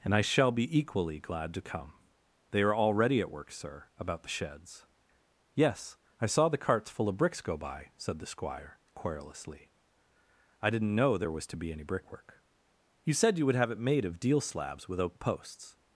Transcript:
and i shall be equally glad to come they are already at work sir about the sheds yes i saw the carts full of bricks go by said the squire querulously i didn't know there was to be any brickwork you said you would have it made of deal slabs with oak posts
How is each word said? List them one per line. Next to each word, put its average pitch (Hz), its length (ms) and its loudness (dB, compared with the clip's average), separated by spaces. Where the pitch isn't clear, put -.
and 98 120 2
i 107 60 6
shall 131 300 4
be 120 260 0
equally 87 420 0
glad 82 340 -6
to 92 80 -6
come 76 320 -10
they 101 120 4
are 104 120 4
already 110 460 4
at 87 100 -4
work 73 200 -12
sir - 380 -14
about 87 240 -4
the - 60 -12
sheds 76 580 -8
yes - 440 0
i 117 60 0
saw 156 240 4
the 147 80 0
carts - 320 2
full - 180 -2
of 95 100 -2
bricks 170 240 0
go 85 140 -4
by 71 420 -10
said - 200 -6
the 78 80 -12
squire 71 540 -10
querulously 73 760 -10
i 107 120 2
didn't 107 240 0
know 117 240 4
there 85 120 -2
was 78 160 -6
to - 100 -10
be 82 140 -4
any 78 120 -8
brickwork - 600 -8
you 156 100 0
said 214 240 4
you 156 80 2
would 131 100 4
have 120 160 2
it 107 60 -4
made 127 280 2
of 87 140 -6
deal 139 220 4
slabs 71 480 -6
with 90 100 -2
oak 90 200 -2
posts - 580 -6